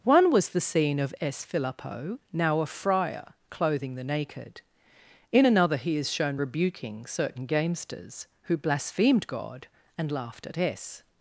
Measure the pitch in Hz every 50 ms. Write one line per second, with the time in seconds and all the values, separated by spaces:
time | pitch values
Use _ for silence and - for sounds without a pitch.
0 | _ 226 277 339 370 359 285 202 - - - 180 - - - 165 151 147 143 143
1 | 143 135 - - 165 143 131 - - - - - 131 131 127 - - 139 104 110
2 | 135 170 233 - _ _ - 165 170 160 151 160 156 - - - - 202 190 190
3 | 180 156 - - - - - _ _ _ - - 175 156 151 135 139 131 127 127
4 | 127 131 147 151 147 - - - 117 - - - _ _ _ _ _ _ _ _
5 | _ - - _ _ _ - 247 269 254 226 190 175 160 151 127 110 - 151 151
6 | 139 - - - 156 143 139 139 143 131 120 156 180 185 180 - - 117 107 110
7 | 120 - - - 156 127 - 127 131 123 151 151 156 170 175 - - - - -
8 | 87 104 - - - _ _ _ _ - 170 151 - 156 143 143 - - - -
9 | 208 269 277 208 - - 131 113 107 110 117 135 - _ _ _ _ _ _ -
10 | 160 147 147 139 120 117 - - - - - 165 180 151 104 - - - - -
11 | _ _ _ _